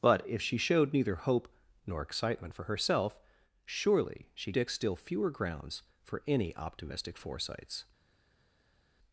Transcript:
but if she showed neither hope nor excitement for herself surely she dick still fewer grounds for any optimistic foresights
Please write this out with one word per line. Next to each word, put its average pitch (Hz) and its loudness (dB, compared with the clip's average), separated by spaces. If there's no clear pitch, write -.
but 117 6
if 113 -2
she - -2
showed 147 4
neither 110 2
hope 123 0
nor 85 -4
excitement 92 -4
for - -10
herself 107 0
surely - 2
she - -6
dick 120 2
still 98 -2
fewer 190 -2
grounds 82 -6
for - -8
any 120 2
optimistic - -8
foresights - -10